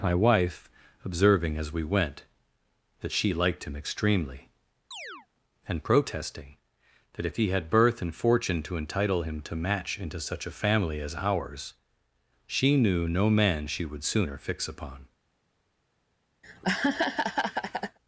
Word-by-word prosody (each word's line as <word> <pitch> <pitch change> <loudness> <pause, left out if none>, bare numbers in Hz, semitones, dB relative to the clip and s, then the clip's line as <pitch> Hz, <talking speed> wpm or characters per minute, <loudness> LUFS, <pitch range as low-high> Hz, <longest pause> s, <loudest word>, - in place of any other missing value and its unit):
My 90 -3 +1
wife 90 -4 +3 0.4
observing 90 -3 +4
as 80 -1 -5
we 85 0 -3
went, 85 -4 -1 0.8
that - - -6
she 105 -3 +2
liked 90 +1 0
him 70 - -8
extremely, 75 -4 -1 1.2
and - - -4
protesting, 70 -2 0 0.6
that - - -5
if - - -4
he 110 -4 +2
had 90 -4 -2
birth 115 +1 +5
and 85 -3 -4
fortune 115 -3 +2
to 85 +3 -6
entitle 90 +3 -1
him 80 -2 -6
to 75 - -9
match 90 +3 -2
into - - -7
such - - -5
a - - -7
family 95 -8 0
as 75 0 -6
our's, - - -3 0.7
she 140 +2 +3
knew 95 -9 +3
no 95 +6 +2
man 100 -8 +3
she 80 +3 -3
would 75 -1 -10
sooner 80 -6 0
fix - - -4
upon. 65 0 -12
90 Hz, 135 wpm, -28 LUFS, 75-105 Hz, 1.2 s, birth